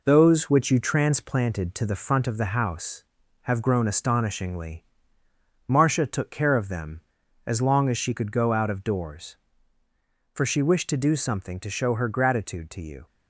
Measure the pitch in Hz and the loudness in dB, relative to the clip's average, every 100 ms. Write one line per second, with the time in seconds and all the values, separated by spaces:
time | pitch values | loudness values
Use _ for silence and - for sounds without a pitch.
0 | - 147 165 160 - 139 - 127 - 156 | 6 8 8 6 4 2 4 2 2 2
1 | 147 147 - 131 120 104 87 - 107 98 | 2 0 -2 0 0 0 -4 -2 -4 -4
2 | - 135 127 107 104 117 107 78 - - | 0 0 0 -2 -2 -2 -2 -4 -12 -16
3 | _ _ _ _ - 120 131 123 110 - | _ _ _ _ -4 -2 2 2 2 -2
4 | 131 120 110 - 92 87 80 80 _ _ | 0 0 -2 -4 -6 -6 -8 -12 _ _
5 | _ _ _ _ _ _ - 131 160 - | _ _ _ _ _ _ 0 2 4 2
6 | 143 - - - 147 131 98 87 78 82 | -2 -4 -6 -2 2 2 0 -8 -8 -12
7 | _ _ _ _ - 113 127 139 139 120 | _ _ _ _ -6 -2 2 2 2 -2
8 | - 117 107 120 117 110 107 98 110 95 | -4 -4 -2 0 0 0 0 -2 -2 -4
9 | 80 76 - - _ _ _ _ _ _ | -4 -12 -18 -20 _ _ _ _ _ _
10 | _ _ _ - 135 147 139 180 - 139 | _ _ _ -4 -2 0 2 0 0 0
11 | 143 156 - 101 - 90 101 - 123 113 | 0 0 -2 -4 -6 -10 -8 -4 -2 0
12 | 120 110 131 120 - 87 80 - 78 69 | -2 0 0 0 -4 -10 -10 -12 -12 -12
13 | - _ | -18 _